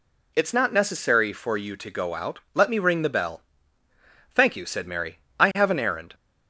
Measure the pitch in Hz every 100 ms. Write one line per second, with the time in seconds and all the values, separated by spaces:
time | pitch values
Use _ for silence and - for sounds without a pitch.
0 | _ _ _ - 156 240 262 202 208 170
1 | - 117 107 95 120 104 101 95 110 98
2 | 90 82 98 - _ - 202 220 180 170
3 | 156 113 85 82 _ _ _ _ _ _
4 | _ _ _ - 262 - 87 101 90 87
5 | 82 - _ - 180 196 196 165 110 82
6 | 82 - _ _